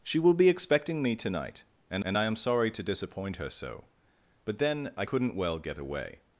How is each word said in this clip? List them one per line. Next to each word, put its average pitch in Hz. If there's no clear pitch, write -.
She -
will 170
be 180
expecting 160
me 123
tonight 90
and 95
and 95
I 107
am 110
sorry 120
to 110
disappoint 95
her 73
so, -
but 107
then 147
I 98
couldn't 123
well 85
get 76
away. 69